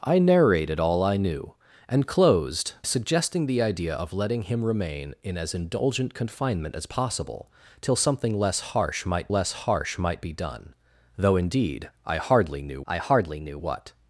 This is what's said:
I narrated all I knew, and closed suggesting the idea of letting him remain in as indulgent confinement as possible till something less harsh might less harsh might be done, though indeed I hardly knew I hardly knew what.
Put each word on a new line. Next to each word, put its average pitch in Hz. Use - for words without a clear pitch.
I 165
narrated 110
all 85
I 98
knew, 87
and 135
closed 98
suggesting 160
the 127
idea 87
of 71
letting 104
him 117
remain 78
in 90
as 82
indulgent 120
confinement 104
as -
possible -
till 127
something 120
less 98
harsh -
might 87
less 98
harsh -
might 87
be 82
done, -
though 95
indeed 87
I 80
hardly 80
knew 69
I 87
hardly 85
knew 73
what. 76